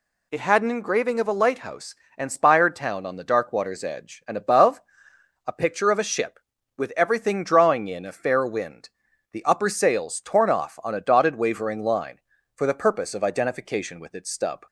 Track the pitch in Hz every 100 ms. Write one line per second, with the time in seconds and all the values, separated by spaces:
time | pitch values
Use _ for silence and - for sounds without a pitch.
0 | _ _ _ 147 156 214 233 240 - 202
1 | 247 233 214 202 226 254 101 71 - -
2 | _ - 135 - 147 156 170 165 135 98
3 | 95 92 87 120 120 107 95 92 87 67
4 | - - - 107 - 127 214 277 _ _
5 | _ _ _ _ - - 165 - 202 208
6 | 208 - - _ _ _ _ - 127 -
7 | 170 226 214 196 165 165 170 131 101 90
8 | 95 - 143 131 131 110 87 64 - _
9 | _ _ _ 110 143 175 202 202 185 113
10 | 80 - - 202 220 110 71 - 113 104
11 | 95 123 160 123 117 104 110 107 110 110
12 | 71 62 _ _ _ _ 139 135 - 208
13 | 90 104 101 98 123 - - 110 90 85
14 | 78 92 - - 92 64 -